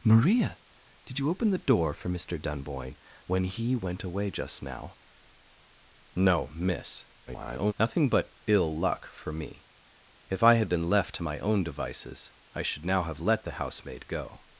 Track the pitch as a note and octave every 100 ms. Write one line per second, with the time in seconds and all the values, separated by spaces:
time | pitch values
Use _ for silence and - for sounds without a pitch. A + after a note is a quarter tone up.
0 | A2 A2+ C#3 B3 G3 - - - - -
1 | - C3 C#3 F#3+ A3 F#3+ - G#2 D#2+ D2
2 | F2+ F2+ - E2 D2+ D2 C#2 C2+ C2 C#2
3 | - - - F#2 F#2 G#2+ A#2 B2+ F#2+ F#2
4 | F#2 F#2 G2+ D#2+ C#2 - C2+ A#1+ A1 -
5 | - - - - - - - - - -
6 | - F2+ F#2+ E2+ C#2 D#2+ F2+ E2 - -
7 | - - - - - B1+ G#3 - A2+ F#3
8 | C#3 G#2 - - - G2+ D#2+ D#2 F2+ -
9 | - - - D#2 C2+ - - - - -
10 | - - - F#2+ A2+ A#2 G2 F2 E2+ G2+
11 | - - D#2+ D2 G2+ G#2+ E2 C#2+ B1+ B1
12 | B1+ - - - - - D#2+ D#2 E2 F#2+
13 | E2 D2+ F2 A2 E2+ - C#2 - - B1+
14 | - E2 B1 - -